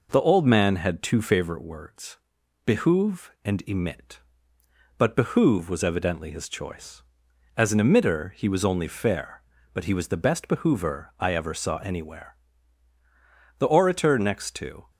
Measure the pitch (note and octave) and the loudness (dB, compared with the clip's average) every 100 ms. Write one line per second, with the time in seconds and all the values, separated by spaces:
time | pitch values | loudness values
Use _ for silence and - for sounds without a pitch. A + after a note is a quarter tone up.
0 | _ C3+ D#3 F#3+ C#3 A2 G2+ F2+ F#2 E2 | _ 2 4 4 6 4 4 2 -2 -4
1 | - A#2 G#2 F#2+ E2+ E2 E2 D#2 D#2 - | -2 -2 2 0 0 -8 -10 -14 -18 -18
2 | - - _ _ _ _ - G#2+ D#3+ F3+ | -20 -20 _ _ _ _ 0 2 4 4
3 | G#3 F#3 - _ - G2+ - F#2+ F2 - | 2 -4 -14 _ -4 -4 -4 -4 -4 -8
4 | _ - _ _ _ _ _ _ _ _ | _ -20 _ _ _ _ _ _ _ _
5 | A#2 - A2+ A#3+ G3 G2 E2+ F2 F2+ E2+ | 0 2 2 4 4 4 -2 -2 -2 0
6 | F2+ E2 D#2 D#2 - - C#2+ - - - | -2 -4 -10 -12 -12 -12 -12 -14 -20 -20
7 | _ _ _ _ _ - A2 G#2+ A2 A#3 | _ _ _ _ _ -2 2 4 4 4
8 | D#3 D#2 E2 - G#2+ F#2+ G2 F2+ D#2+ - | 4 -2 -6 -4 -2 0 0 0 -4 -2
9 | A#2 E2+ - - _ _ _ - F#2 F#2 | -2 -2 -6 -18 _ _ _ -8 -2 -4
10 | F2 F2 B2+ E3 - E3+ E3 A#2 E2 C#2+ | -2 -2 -2 -2 -4 -4 0 -2 -2 -6
11 | D2+ _ F#2 E2+ D#2+ D#2+ - D#2 G2 F2+ | -14 _ -2 -2 -4 -6 -6 -6 -6 -8
12 | D#2 D#2 - _ _ _ _ _ _ _ | -8 -16 -20 _ _ _ _ _ _ _
13 | _ _ _ _ _ _ C3+ D#3 F#3 F3 | _ _ _ _ _ _ 2 4 4 2
14 | D#3 C3 G2+ G2 - - C2 - _ | 2 2 2 -2 -8 -10 -12 -14 _